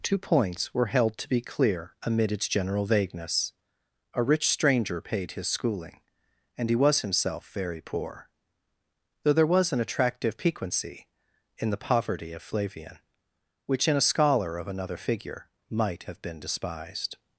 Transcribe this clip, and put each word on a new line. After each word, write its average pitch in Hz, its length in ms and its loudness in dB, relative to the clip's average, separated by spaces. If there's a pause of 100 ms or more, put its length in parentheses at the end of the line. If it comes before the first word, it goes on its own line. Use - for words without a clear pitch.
Two - 140 0
points 104 560 0
were 120 140 2
held 113 320 2
to - 100 -12
be 123 120 2
clear 95 600 0
amid 113 280 2
its 104 160 -2
general 101 380 0
vagueness, 95 680 0 (640)
a 123 80 2
rich 147 260 2
stranger 120 520 2
paid 92 320 -4
his 92 140 -6
schooling, 92 540 -4 (560)
and 117 140 -2
he 117 60 4
was 143 260 4
himself 90 500 -4
very 87 300 -4
poor, - 480 -8 (920)
though 147 120 4
there 160 200 4
was 185 180 2
an 127 80 0
attractive 120 580 0
piquancy - 680 -4 (500)
in 117 120 0
the 101 140 -2
poverty 95 480 0
of 85 100 -10
Flavian 85 560 -6 (680)
which 135 200 0
in 151 100 4
a 139 40 2
scholar 117 580 2
of 87 80 -6
another 92 300 -4
figure - 520 -4 (200)
might 107 340 -2
have - 200 -10
been 82 180 -8
despised. 82 800 -8 (200)